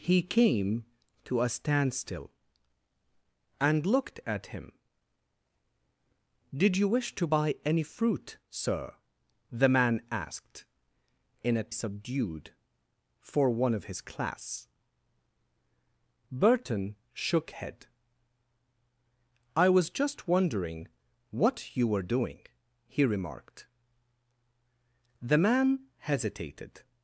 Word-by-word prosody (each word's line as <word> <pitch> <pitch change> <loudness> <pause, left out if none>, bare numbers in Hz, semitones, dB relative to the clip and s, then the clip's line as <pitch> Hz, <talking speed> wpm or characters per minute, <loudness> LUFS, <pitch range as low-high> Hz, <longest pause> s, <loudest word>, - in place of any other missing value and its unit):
He 180 0 +4
came 115 - +2 0.4
to 120 -1 +1
a 125 - +1
standstill 135 -1 -1 1.3
and 150 +3 +3
looked 265 - +1
at - - -4
him. - - -11 1.8
"Did 200 -1 +3
you 200 +2 +3
wish 240 +3 0
to 175 - -1
buy 150 -1 +1
any 160 +2 +2
fruit, 215 +5 -2
sir?" - - -4 0.6
the 130 +3 +4
man 125 -3 +4
asked, - - -7 0.8
in 120 0 +2
a 110 -1 -4
subdued 105 - -5 0.7
for 140 -3 +1
one 120 +1 +2
of 105 - -3
his - - -8
class. - - -7 1.6
Burton 125 - +2 0.2
shook 165 -3 0
head. 125 - -11 1.7
"I 180 +3 +7
was 185 -3 +5
just 285 -7 -3
wondering 100 - 0 0.4
what - - 0
you 120 -2 +3
were 100 +1 0
doing," 125 - -3 0.4
he 145 +4 +1
remarked. 95 - -4 1.5
The 150 +6 +3
man 265 +6 +3
hesitated. 110 - -5
135 Hz, 100 wpm, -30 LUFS, 115-180 Hz, 1.8 s, I